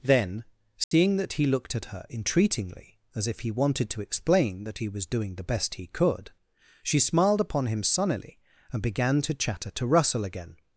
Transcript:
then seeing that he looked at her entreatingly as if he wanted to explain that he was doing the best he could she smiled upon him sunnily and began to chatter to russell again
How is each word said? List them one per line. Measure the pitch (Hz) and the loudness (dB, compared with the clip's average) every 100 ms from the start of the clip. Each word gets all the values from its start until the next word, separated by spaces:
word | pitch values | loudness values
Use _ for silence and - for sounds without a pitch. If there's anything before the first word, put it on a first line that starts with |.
then | 127 131 95 107 - _ _ _ | 4 4 4 -6 -12 _ _ _
seeing | - 160 190 196 | 2 4 4 2
that | 190 | -2
he | - | 0
looked | 143 131 - | 2 2 0
at | 117 | -8
her | - 95 - | -6 -12 -8
entreatingly | 117 107 170 208 - 92 - - _ _ | -6 2 4 4 2 -6 -10 -18 _ _
as | 110 107 | -4 -4
if | 110 | -4
he | 113 | -4
wanted | 107 143 139 113 | 0 0 2 -2
to | - | -2
explain | 101 - - 185 120 92 | -6 -4 2 4 4 -2
that | 107 - | -10 -6
he | 107 | -6
was | 101 | -4
doing | 92 120 104 | -4 -4 -4
the | 90 | -6
best | 90 117 - | -4 -4 -4
he | - 87 | -8 -12
could | - 175 104 - _ _ _ _ _ | 0 2 0 -10 _ _ _ _ _
she | - 147 | -2 0
smiled | - 165 - 208 | 2 4 4 2
upon | 190 147 123 | 0 -2 0
him | 110 | -2
sunnily | 101 - 196 117 - _ _ _ _ | -2 0 0 -2 -6 _ _ _ _
and | 117 | -4
began | 113 104 123 143 | -2 0 2 2
to | 139 | 0
chatter | 143 - 95 98 | -2 -4 -4 -8
to | - 123 | -4 2
russell | 165 - 113 | 4 4 -2
again | 101 90 85 82 _ | -4 -8 -12 -18 _